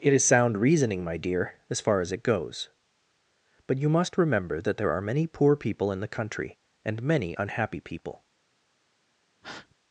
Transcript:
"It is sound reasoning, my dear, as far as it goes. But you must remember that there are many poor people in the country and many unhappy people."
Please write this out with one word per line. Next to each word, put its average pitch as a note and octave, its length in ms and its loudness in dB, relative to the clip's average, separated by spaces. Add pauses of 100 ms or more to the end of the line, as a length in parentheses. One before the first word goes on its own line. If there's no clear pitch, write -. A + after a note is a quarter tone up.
"It C#3+ 120 4
is C3+ 100 4
sound A#2+ 380 4
reasoning, A#2 440 2
my E2+ 140 -6
dear, F2+ 380 -2 (140)
as B2+ 120 -6
far G#2 180 2
as F2+ 140 -2
it A2 100 -8
goes. E2+ 460 -4 (960)
But C3+ 120 -2
you D3 100 0
must E3 280 2
remember F#2+ 440 2
that G2+ 160 -2
there F2+ 160 0
are F2+ 80 -2
many C3 260 -2
poor D3 300 4
people G2+ 340 -2
in F#2+ 80 -4
the G#2 80 -6
country - 500 -8 (280)
and A2 180 -6
many B2+ 360 -2
unhappy G#2 420 -4
people." - 420 -12 (1700)